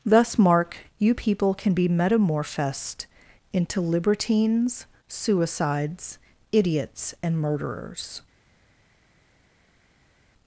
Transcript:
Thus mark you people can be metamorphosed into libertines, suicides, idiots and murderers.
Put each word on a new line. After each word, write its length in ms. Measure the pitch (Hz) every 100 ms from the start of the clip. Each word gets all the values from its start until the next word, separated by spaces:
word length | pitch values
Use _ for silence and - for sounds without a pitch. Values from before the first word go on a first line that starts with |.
Thus 320 | 214 220 233 -
mark 400 | 185 170 170 - - _
you 160 | 208
people 420 | 240 - 202 196
can 200 | 190 202
be 160 | 180 175
metamorphosed 1160 | 170 180 226 190 151 151 - 139 - - - - _ - - _
into 280 | 185 170 196
libertines, 1040 | 170 170 175 208 - 214 220 233 247 - - _ _
suicides, 1080 | - - 190 165 - 151 147 151 180 - - _ _ _
idiots 640 | 220 180 156 123 - - -
and 160 | 170 165
murderers. 800 | 151 147 143 - 117 - - - _ _ _ _ _ _ _ _ _ _ _ _ _ _ _ _ _ _ _ _ _ _